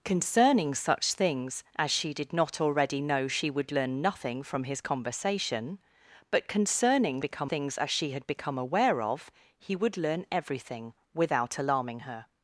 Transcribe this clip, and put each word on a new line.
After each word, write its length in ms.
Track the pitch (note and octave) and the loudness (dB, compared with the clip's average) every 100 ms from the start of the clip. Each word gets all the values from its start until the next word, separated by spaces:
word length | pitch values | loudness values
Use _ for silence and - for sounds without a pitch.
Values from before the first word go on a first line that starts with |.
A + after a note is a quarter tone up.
Concerning 680 | - F#3 - A#3 C4 B3+ D3+ | 0 0 4 6 8 6 2
such 400 | C3+ - - - | -2 0 2 0
things 500 | - F#3 C3+ B2+ - - | 0 0 0 -6 -10 -8
as 160 | - D3+ | -4 0
she 220 | - E3 | 0 -2
did 200 | D3 C#3+ | -6 -2
not 260 | E3+ D#3 - | 0 0 2
already 400 | D#3 D3 C#3 C#3 | 2 2 2 0
know 280 | D3 C#3 C3+ | 0 0 0
she 220 | - D#3 | -2 -2
would 220 | C#3 C3+ | -2 0
learn 300 | C#3+ C3 C3 | 0 0 0
nothing 400 | F3+ - B2+ B2 | 0 -2 -6 -6
from 220 | C#3+ C3+ | -4 -4
his 180 | C3 C3+ | -2 -6
conversation, 1000 | - C3+ A#2+ - G3 G3+ - A2+ A#2+ G3 _ _ - - _ | -4 -4 -4 -4 -4 -2 -2 -4 -4 -10 _ _ -20 -20 _
but 160 | - - | 0 2
concerning 760 | G#3 G#3 - A#3+ C#4 G3+ C3 | 0 2 4 4 4 2 0
become 320 | C#3 - | -4 -4
things 320 | C#3 D#3 C#3+ - | -2 -2 -2 -4
as 140 | C#3+ | -2
she 200 | - D3+ | -2 -2
had 140 | C3+ | -4
become 320 | - C#3+ - C3+ | -6 -6 -4 -4
aware 440 | B2+ F3+ B3+ D3 | 0 2 4 2
of 300 | G#2+ C3+ - _ _ _ | 0 -2 -6 _ _ _
he 180 | - | -6
would 220 | F#3+ A3+ F#3 | 0 0 0
learn 280 | D#3 E3 - | 0 -2 -2
everything 640 | F3+ - C3 - A#2 A2+ - _ | -4 -2 -8 -6 -10 -10 -16 _
without 460 | D#3+ E3 C3+ A#2+ - | -2 2 2 0 -2
alarming 420 | C#3 C3+ B2 A#2+ | 0 0 -2 -8
her. 240 | C3+ A2+ - _ | -10 -12 -14 _